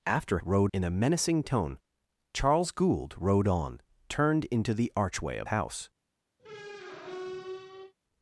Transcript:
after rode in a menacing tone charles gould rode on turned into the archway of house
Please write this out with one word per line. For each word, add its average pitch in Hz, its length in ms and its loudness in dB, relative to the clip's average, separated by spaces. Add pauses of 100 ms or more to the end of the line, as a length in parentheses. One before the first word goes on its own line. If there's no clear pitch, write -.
after 101 360 0
rode 98 300 4
in 95 100 0
a 85 60 0
menacing 151 540 2
tone 80 360 -2 (540)
charles 160 380 2
gould - 460 0
rode 98 300 4
on 76 340 0 (280)
turned 151 360 2
into 113 280 0
the 113 220 0
archway 85 420 -2
of 53 120 -8
house - 440 -4 (2250)